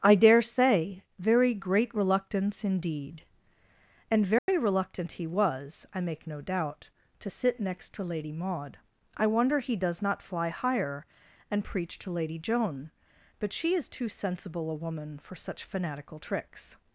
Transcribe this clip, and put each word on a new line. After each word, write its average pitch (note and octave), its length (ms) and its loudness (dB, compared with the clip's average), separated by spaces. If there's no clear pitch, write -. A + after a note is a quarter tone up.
"I G#3 120 10
dare A3 260 10
say; G3+ 640 2
very A#3+ 340 4
great G3 400 0
reluctance G3 680 0
indeed. E3 600 -4
And G#3+ 160 4
very A#3 320 2
reluctant F#3+ 560 0
he E3+ 140 -6
was, D#3 680 -2
I F#3 80 -4
make E3+ 240 -6
no D3+ 160 -10
doubt, D#3+ 480 -4
to G#3 100 -8
sit B3 320 0
next F#3 360 -6
to G3 80 -6
Lady D#3+ 280 -4
Maud. D#3+ 460 -6
I A3 80 2
wonder A#3+ 340 2
he B3 160 -2
does F3 280 -2
not G3+ 180 -2
fly E3+ 280 -4
higher, E3 580 -4
and G#3 140 0
preach - 360 -4
to - 120 -8
Lady E3 260 -2
Joan; D#3+ 540 -2
but G#3 120 -4
she E4 220 0
is F4+ 160 -2
too - 180 -6
sensible F3 600 -4
a D#3+ 60 -2
woman D3+ 420 -6
for - 180 -14
such - 280 -10
fanatical D#3 560 -6
tricks." - 580 -8